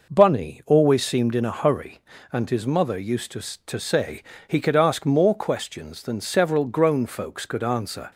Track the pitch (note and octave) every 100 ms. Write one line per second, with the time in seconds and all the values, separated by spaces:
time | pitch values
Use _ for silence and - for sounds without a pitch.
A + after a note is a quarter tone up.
0 | _ C#3+ G3 B2 D#2 - - D3+ D3 C3+
1 | - C3 A#2+ A#2+ A#2 G#2 D3+ G#2 - -
2 | _ - - B2+ G#2+ A#2+ A#2 D#3+ D3+ F#2+
3 | G2 A#2+ - A2+ - - - A2+ - D#3+
4 | D#2+ D2+ - - - D#3 - D3 D#3+ C3
5 | C#3 C#3+ G3 G#3 - B2 - - D#2 E2
6 | - A2 - F#3+ E3+ D#3 C3+ C3 D#3+ C#3+
7 | A#2 - D#2+ - - A#2 A2+ A#2+ G2+ -
8 | A1+